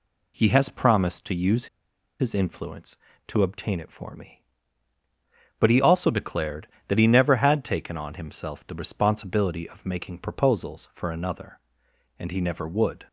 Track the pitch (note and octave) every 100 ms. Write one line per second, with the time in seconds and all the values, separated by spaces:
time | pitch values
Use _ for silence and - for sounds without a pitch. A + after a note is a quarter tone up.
0 | _ _ _ - A2 B2+ C#3 - C3 G#2+
1 | F2+ - - F2+ F2+ A#2 - _ _ _
2 | _ _ B2 G2+ F#2 - D#2+ E2+ - -
3 | _ _ - A2 F#2+ - - F2+ D#2 -
4 | - - A2 _ _ _ _ _ _ _
5 | _ _ _ _ _ _ A2 A#2+ C#3+ F3+
6 | E3 G#2+ - F2 D#2 D2 - _ - G2+
7 | A2+ A#2+ C3 B2 C#3 D3 - F2+ - E2
8 | D2+ D#2 D#2+ - D#2+ D#2+ - E2 E2 -
9 | G#2+ G#2+ F#2+ G#2+ G2 D#2+ - - F#2 F2+
10 | - F2 - - C3+ G2+ D#2 D2 - -
11 | F2 E2 F2+ F2 - - _ _ _ _
12 | _ _ F2 F#2 F2 E2+ D#2+ G2 G2+ -
13 | -